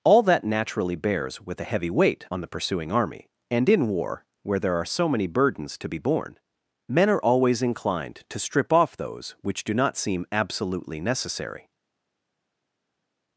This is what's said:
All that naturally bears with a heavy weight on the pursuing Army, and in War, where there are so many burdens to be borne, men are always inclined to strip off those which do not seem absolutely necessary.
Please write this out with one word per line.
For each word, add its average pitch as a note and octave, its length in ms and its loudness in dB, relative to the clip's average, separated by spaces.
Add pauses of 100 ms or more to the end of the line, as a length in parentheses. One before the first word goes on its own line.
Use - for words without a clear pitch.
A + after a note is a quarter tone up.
All G#3 200 8
that F#3 200 4
naturally G#2+ 520 0
bears E2 460 -2
with F#2+ 200 -8
a - 80 -8
heavy F2 220 -2
weight C#3 400 0
on F2+ 100 -4
the E2 60 -8
pursuing E2 440 -4
Army, - 380 -2 (220)
and A#2+ 180 2
in F#3 180 4
War, D#2 380 -4 (160)
where G2+ 180 -2
there F2+ 160 0
are E2+ 100 -2
so F3 220 -2
many A2+ 200 0
burdens F2 500 -2
to F2+ 120 -8
be D#2+ 100 -6
borne, C3 400 -2 (500)
men E3 180 4
are G#3 140 2
always B2 400 4
inclined G2 680 -2
to A2+ 100 -8
strip - 340 0
off E3 240 2
those A#1 460 -10
which G2 200 -4
do G#2 120 -2
not B2+ 200 2
seem F#2 360 -2
absolutely F#2 720 -4
necessary. E2 680 -6 (1700)